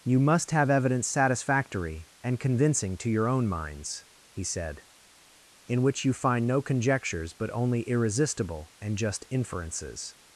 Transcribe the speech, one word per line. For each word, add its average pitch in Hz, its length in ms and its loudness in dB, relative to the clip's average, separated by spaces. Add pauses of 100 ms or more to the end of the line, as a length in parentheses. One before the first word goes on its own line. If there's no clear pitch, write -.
"You 127 160 4
must 151 320 2
have 147 180 4
evidence 127 380 2
satisfactory 127 1000 0 (140)
and 123 160 -2
convincing 127 580 2
to - 120 -4
your 110 180 2
own 127 200 2
minds," 76 580 -6 (260)
he 98 120 -8
said, 80 400 -6 (840)
"in 123 160 2
which 135 220 2
you 131 80 4
find 123 340 2
no 131 140 2
conjectures 123 720 0
but 110 180 -4
only 120 320 0
irresistible 113 1000 -2
and 104 160 -4
just 107 320 -4
inferences." 82 880 -6 (200)